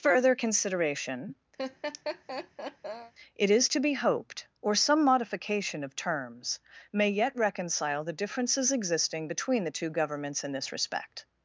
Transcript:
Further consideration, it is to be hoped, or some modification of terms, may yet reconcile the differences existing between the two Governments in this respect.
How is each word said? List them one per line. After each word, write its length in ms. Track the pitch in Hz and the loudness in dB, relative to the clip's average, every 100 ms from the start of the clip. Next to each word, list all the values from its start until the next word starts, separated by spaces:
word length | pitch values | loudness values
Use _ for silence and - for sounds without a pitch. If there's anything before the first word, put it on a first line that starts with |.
Further 320 | - 254 254 | 4 6 6
consideration, 1000 | 254 226 202 202 185 156 143 - 127 190 - _ - 262 - 302 294 302 359 - 262 370 - 233 _ 196 226 233 - - - | 4 2 0 0 0 0 0 -4 -6 -8 -12 _ -10 -10 -6 -10 -6 -8 -8 -10 -10 -10 -12 -12 _ -12 -12 -14 -20 -20 0
it 120 | 202 | 4
is 200 | 214 - | 6 4
to 100 | 311 | 2
be 140 | 294 | 2
hoped, 560 | 254 220 131 - - - _ | 2 2 2 -2 -14 -16 _
or 140 | 208 | 0
some 300 | 208 - 302 | 2 4 6
modification 800 | 294 254 226 - - 208 185 156 | 6 4 2 -6 -2 -2 -2 -6
of 100 | 139 | -8
terms, 640 | - 185 151 123 120 - - _ - - | -6 -4 -2 -4 -8 -8 -8 _ -20 -4
may 200 | 208 208 | 0 2
yet 260 | 202 254 254 | 2 0 2
reconcile 680 | 214 190 175 - 147 143 | 0 0 -4 -2 0 -2
the 140 | 156 156 | -4 -4
differences 560 | 202 - 247 - 254 | -4 -2 0 2 2
existing 560 | 269 185 160 - 160 156 | 0 0 0 0 -4 -6
between 360 | - - 254 | -4 0 0
the 120 | 170 - | 0 -2
two 140 | 165 | -4
Governments 520 | 160 151 147 143 143 | -2 -2 -2 -4 -4
in 100 | 143 | -4
this 200 | 135 - | -6 -6
respect. 540 | - - - - - - _ | -6 -4 -6 -8 -18 -20 _